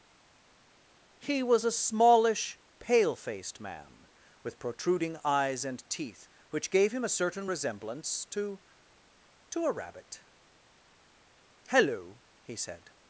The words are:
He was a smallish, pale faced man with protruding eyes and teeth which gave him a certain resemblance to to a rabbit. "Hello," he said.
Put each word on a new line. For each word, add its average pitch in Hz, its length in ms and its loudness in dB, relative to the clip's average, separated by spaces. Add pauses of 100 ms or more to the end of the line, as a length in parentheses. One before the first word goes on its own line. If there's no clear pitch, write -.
(1200)
He 277 240 -2
was 240 220 4
a 233 60 2
smallish, 226 880 4 (180)
pale 208 360 4
faced - 440 -10
man 78 480 -12 (340)
with - 180 -10
protruding 160 640 -2
eyes 139 420 0
and 127 240 -8
teeth - 380 -8 (240)
which 151 180 -4
gave 196 220 4
him 247 120 -4
a 214 100 -2
certain 190 340 -2
resemblance 127 800 -6
to 208 340 -6 (920)
to 330 140 -4
a 294 80 0
rabbit. 90 500 -12 (1500)
"Hello," 117 520 0 (220)
he 120 140 -12
said. - 360 -12 (180)